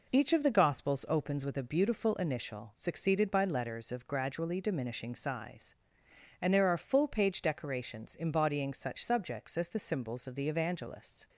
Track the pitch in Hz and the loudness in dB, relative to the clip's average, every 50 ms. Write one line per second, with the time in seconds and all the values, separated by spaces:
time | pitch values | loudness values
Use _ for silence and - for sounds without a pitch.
0 | _ _ - 269 277 - 330 311 277 285 220 202 170 147 135 - - 143 139 135 | _ _ 4 4 6 6 2 4 4 4 6 6 6 6 4 0 0 0 0 0
1 | - - 156 156 - - 143 143 135 139 135 139 127 120 147 165 196 208 226 - | 0 0 0 0 0 0 -4 -2 -2 -2 -4 -4 -4 0 2 2 2 2 2 0
2 | - 226 208 - 180 156 131 117 - - 110 104 113 110 _ - - 175 - - | 0 0 0 2 0 0 0 -2 -4 -6 -8 -10 -12 -12 _ -4 -4 -4 -2 0
3 | - 196 190 185 214 202 - 190 196 196 156 127 120 117 113 117 113 - 123 127 | 2 2 2 2 2 2 2 0 2 2 0 -2 -2 -2 -4 -6 -6 -6 -6 -8
4 | - - 143 135 131 139 - - 165 165 175 190 185 214 196 147 123 123 117 - | -6 -4 -2 -2 -2 -2 -2 -4 -4 -2 -2 -2 -2 -2 -2 0 -2 -2 -4 -6
5 | - 117 120 - - 143 131 113 110 - - 113 - - - _ _ _ _ _ | -6 -6 -6 -4 -4 -4 -4 -6 -8 -12 -12 -10 -10 -10 -10 _ _ _ _ _
6 | _ _ - - - - - _ - 180 190 196 196 185 175 160 - - - 277 | _ _ -20 -20 -20 -20 -10 _ 0 4 4 6 6 4 2 0 0 2 4 4
7 | 302 277 - 220 202 196 185 - - 165 147 - - 143 135 127 123 - - 110 | 4 4 2 2 2 2 2 0 -2 -2 -2 -2 -4 -4 -4 -4 -4 -6 -10 -10
8 | 113 - - - 165 165 143 160 156 151 147 143 139 139 135 - - - - - | -10 -12 -8 -2 -2 0 2 4 2 4 2 0 -2 -2 -2 -2 -4 -4 -2 -2
9 | - - 240 240 - - 120 110 _ - - 170 175 - - 214 - - 165 135 | 0 2 0 0 0 -4 -6 -6 _ -4 -4 -2 -4 -2 -4 -4 -2 0 -2 -2
10 | 117 113 117 123 - 131 127 139 139 151 151 165 160 170 180 165 120 90 - - | -2 -4 -6 -6 -6 -8 -4 -2 -2 0 0 0 0 0 -2 -4 -6 -10 -10 -10
11 | - - - - - _ _ | -12 -10 -10 -10 -12 _ _